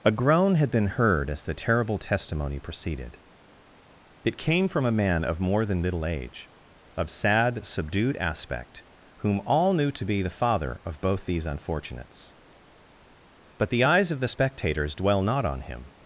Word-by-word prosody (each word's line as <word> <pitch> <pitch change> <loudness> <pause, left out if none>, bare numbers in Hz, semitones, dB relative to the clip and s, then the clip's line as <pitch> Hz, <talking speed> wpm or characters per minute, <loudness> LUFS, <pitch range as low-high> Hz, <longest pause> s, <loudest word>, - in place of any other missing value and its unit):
A 105 - +6
groan 155 - +4
had 150 -4 +3
been 105 -3 +1
heard 95 - +3
as - - -4
the - - -5
terrible 115 -3 +1
testimony 70 -2 -3
proceeded. 65 -5 -7 1.0
It - - 0
came 175 +4 +2
from 155 -6 -1
a 120 - +2
man 95 -7 +2
of 85 +1 -2
more 95 +4 +1
than 95 -5 -1
middle 90 -3 -2
age 70 -8 -7 0.5
of - - -2
sad 115 +2 +2
subdued 105 - 0
aspect 75 -8 -4 0.3
whom 100 -1 -1
all 175 +7 +4
knew 145 -5 +2
to 140 - -5
be 100 -2 0
the 90 - -4
father 85 - -1
of 75 - -9
both 95 0 -1
these 85 -2 -2
unfortunates. 70 -4 -8 1.3
But - - +1
the 120 +1 +3
eyes 175 +7 +6
of 145 -5 -3
the 125 - +1
spectators 75 - -1
dwell 100 +1 +2
not 135 +8 +1
on 65 -3 -4
him. 60 0 -13
100 Hz, 170 wpm, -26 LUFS, 80-125 Hz, 1.3 s, A